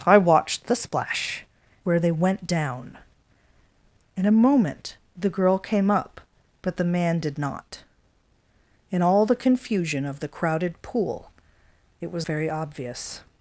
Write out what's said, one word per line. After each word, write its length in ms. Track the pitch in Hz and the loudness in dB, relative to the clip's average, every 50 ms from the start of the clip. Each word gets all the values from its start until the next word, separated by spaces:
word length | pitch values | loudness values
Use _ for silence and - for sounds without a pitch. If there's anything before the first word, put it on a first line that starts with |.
| - | 6
I 120 | 175 196 | 6 6
watched 500 | 208 180 175 160 160 - - - - _ | 6 8 6 4 4 4 0 -10 -10 _
the 80 | - 247 | -4 -4
splash 680 | - - - - 135 123 - - - - - - - - _ _ _ _ _ _ _ _ | -4 -4 -6 -6 -6 -4 -4 -6 -6 -6 -6 -8 -10 -14 _ _ _ _ _ _ _ _
where 160 | 180 170 170 | 0 0 2
they 120 | 165 170 | 2 0
went 340 | 165 156 175 185 190 - - | 0 2 0 0 0 -2 -4
down. 520 | - 175 165 156 135 123 127 127 - - - - _ _ _ _ _ _ _ _ _ _ _ _ _ _ _ _ _ _ _ _ _ _ | -4 -2 -2 -2 -4 -6 -8 -12 -16 -18 -20 -20 _ _ _ _ _ _ _ _ _ _ _ _ _ _ _ _ _ _ _ _ _ _
In 100 | 185 180 | 0 2
a 60 | 208 | 4
moment, 640 | 214 220 226 262 285 269 196 147 - - - - - _ _ _ _ 180 | 6 6 6 6 6 4 2 2 -2 -8 -14 -16 -18 _ _ _ _ -4
the 120 | 175 196 | -4 -4
girl 280 | - 196 185 185 190 190 | -2 2 2 2 2 2
came 320 | - - 220 202 196 196 | -2 -2 0 0 2 2
up 300 | 208 185 - - _ - - _ _ _ _ _ _ _ | 2 0 -2 -6 _ -20 -20 _ _ _ _ _ _ _
but 140 | - 185 175 | -6 -6 -2
the 80 | - 175 | -2 -2
man 360 | 175 175 175 175 170 165 170 | 0 0 0 0 0 0 0
did 180 | 160 151 143 143 | -2 -4 -4 -4
not. 420 | 147 139 - - - _ - - - _ _ _ _ _ _ _ _ _ _ _ _ _ _ _ _ _ _ _ _ _ | -6 -6 -6 -10 -14 _ -20 -20 -20 _ _ _ _ _ _ _ _ _ _ _ _ _ _ _ _ _ _ _ _ _
In 120 | - 175 | -2 2
all 240 | 175 180 190 208 214 | 2 4 4 4 4
the 100 | 214 247 | 4 2
confusion 680 | - - 262 254 247 - - 226 190 170 156 156 135 139 | 2 4 2 2 2 0 -2 -2 -2 0 -2 -2 -4 -4
of 160 | 143 139 143 | -4 -6 -8
the 80 | - 143 | -10 -10
crowded 520 | - - - 165 160 160 180 175 170 _ | -6 -4 -2 -2 0 -2 -2 -4 -6 _
pool, 480 | - - - 240 190 143 - - - - _ _ _ _ _ _ _ _ _ _ _ _ _ _ | -18 -6 -4 -4 -2 -2 -4 -8 -12 -20 _ _ _ _ _ _ _ _ _ _ _ _ _ _
it 120 | 175 165 | -12 -8
was 140 | 180 170 160 | -8 -8 -6
very 240 | 165 156 151 156 156 | -4 -4 -4 -4 -4
obvious. 760 | 156 156 160 151 147 - 127 120 120 - - - - - - _ _ _ | -4 -6 -8 -8 -10 -10 -10 -10 -10 -10 -12 -14 -14 -16 -20 _ _ _